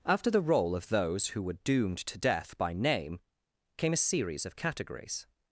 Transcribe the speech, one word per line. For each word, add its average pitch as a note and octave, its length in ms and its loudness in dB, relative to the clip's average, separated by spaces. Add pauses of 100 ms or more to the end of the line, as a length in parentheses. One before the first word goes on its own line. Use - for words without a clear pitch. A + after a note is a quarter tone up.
After G3+ 280 2
the G#3 100 6
roll A#2 340 4
of F2+ 140 -6
those G2 400 2
who G#2+ 140 -4
were F2+ 160 -4
doomed A2 400 2
to - 200 -10
death F#2 400 -2
by E2+ 160 -2
name, F2 460 0 (580)
came D#3+ 160 0
a - 140 0
series F2+ 400 -2
of - 80 -10
categories. - 720 -8 (260)